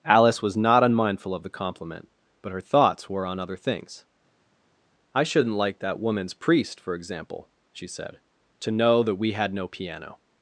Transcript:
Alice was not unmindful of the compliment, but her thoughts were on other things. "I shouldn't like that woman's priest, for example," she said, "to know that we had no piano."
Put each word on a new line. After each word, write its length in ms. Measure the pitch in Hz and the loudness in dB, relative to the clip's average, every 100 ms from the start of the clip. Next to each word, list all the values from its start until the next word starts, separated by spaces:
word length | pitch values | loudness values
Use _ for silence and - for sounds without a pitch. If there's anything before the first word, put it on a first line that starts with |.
Alice 380 | - 113 117 113 | 6 6 6 4
was 160 | 107 101 | -2 0
not 260 | 113 123 | 4 6
unmindful 520 | 120 117 107 98 95 | 6 2 0 -2 -6
of 80 | 90 | -8
the 60 | 92 | -10
compliment, 600 | - 95 87 82 80 - _ _ _ | -8 -8 -8 -14 -14 -18 _ _ _
but 120 | 104 | -10
her 80 | 92 | -10
thoughts 480 | - 143 117 87 - | 0 4 4 2 -8
were 160 | 95 | -6
on 160 | 92 92 | -4 -6
other 160 | 92 92 | -8 -6
things. 480 | - 107 - - _ _ _ _ _ _ _ _ _ _ _ 127 | -6 -6 -8 -20 _ _ _ _ _ _ _ _ _ _ _ -2
"I 80 | |
shouldn't 320 | 156 165 117 104 | 2 2 2 0
like 240 | 101 - | -2 -2
that 200 | 98 92 | -6 -4
woman's 340 | 113 104 92 | -2 -2 -6
priest, 460 | - - 165 104 - | -6 2 2 0 -10
for 140 | - | -8
example," 540 | 87 87 85 78 - - _ _ | -8 -8 -12 -10 -14 -16 _ _
she 160 | - 90 | -16 -14
said, 320 | - - - _ _ _ _ | -12 -12 -14 _ _ _ _
"to 120 | - | -4
know 300 | 110 117 117 | 2 4 4
that 120 | 110 95 | 2 0
we 160 | 110 | -2
had 220 | 104 104 | -2 -4
no 140 | 98 92 | -4 -8
piano." 500 | - 90 80 - - _ _ | -10 -12 -10 -14 -18 _ _